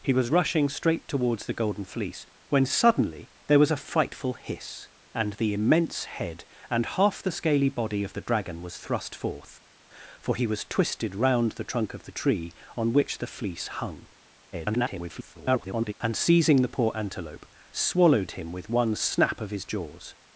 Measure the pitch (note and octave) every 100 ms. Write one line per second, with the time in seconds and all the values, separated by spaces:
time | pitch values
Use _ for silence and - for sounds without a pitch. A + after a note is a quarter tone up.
0 | - B2+ A#2+ D#3+ D#3 D#3+ C#3+ - E3 E3
1 | - C#3 B2 A#2 - - A2 G2+ G2 -
2 | F#2+ - - _ _ C#3 C3 - A#3 A3
3 | G2 D#2 - - - D3 D3 D3 - E3
4 | - - B2+ B2 - F#2+ - - - _
5 | - B2 G#2 G2+ A2 G#2 A2 D#3+ E3 -
6 | - - F#2+ D#2+ - - - A#2+ A#2 -
7 | G3+ - F#3 - E3 D3 C#3 - A2 G#2
8 | G2 - F#2 A2+ F2+ E2 F2 - - A#2
9 | - - G#2+ D2 - - _ _ _ -
10 | - - - C3+ A#2 G#2+ - - E3 -
11 | G#2+ F#2+ C3 B2 A#2 - - B2 G#2+ G2
12 | - - C#3+ G2 E2+ - - - A2+ C3
13 | C#3 - A#2+ - G#2+ E2+ - - A2 D#2+
14 | - - _ _ _ F2 E2 A#2 B2 F2+
15 | E2+ - - - - - F#2+ A2+ A2+ -
16 | A#2 A2 - E3+ D#3 C#3 B2 - A2+ A2
17 | G#2 - E2 D#2 - - - - - F3
18 | F3 A#2+ F#2 - E2 F2+ F2+ A#2+ A#2 G#2+
19 | - - C#3+ - G#2 G#2 - G#2 D#2+ D#2+
20 | - - -